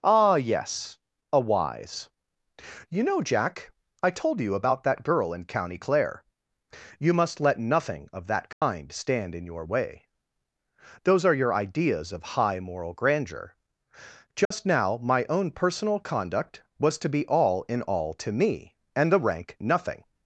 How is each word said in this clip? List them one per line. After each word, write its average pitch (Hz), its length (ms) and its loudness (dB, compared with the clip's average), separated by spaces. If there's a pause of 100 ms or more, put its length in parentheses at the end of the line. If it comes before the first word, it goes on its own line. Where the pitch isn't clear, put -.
"Ah, 208 300 6
yes; 113 640 -2 (340)
a 143 80 6
wise. 87 680 -2 (800)
You 190 140 -2
know, 381 180 0
Jack, - 500 -2 (300)
I 185 80 4
told 240 320 -2
you 101 140 0
about 131 260 0
that - 220 0
girl 131 280 0
in 87 120 -8
County 90 340 -4
Clare." 135 460 -2 (720)
"You 165 160 2
must 170 260 0
let 143 200 2
nothing 113 520 -2
of 92 140 -10
that 101 240 -2
kind 85 420 -4
stand 104 440 -4
in 87 100 -8
your 85 180 -10
way." 101 440 -4 (960)
"Those 180 200 6
are 175 120 4
your 127 180 2
ideas 101 580 0
of 85 220 -12
high 101 260 2
moral 90 360 -8
grandeur! 135 600 -2 (800)
Just - 300 -2
now 117 320 4
my 123 280 2
own 175 260 0
personal 202 480 -2
conduct 101 640 -4 (160)
was 151 180 2
to 165 120 -4
be 147 180 -2
all 110 420 2
in 120 140 -2
all 80 320 -2
to - 160 -6
me, 131 440 -2 (200)
and 156 160 4
the 196 80 4
rank 87 400 -2
nothing. 123 440 -4 (220)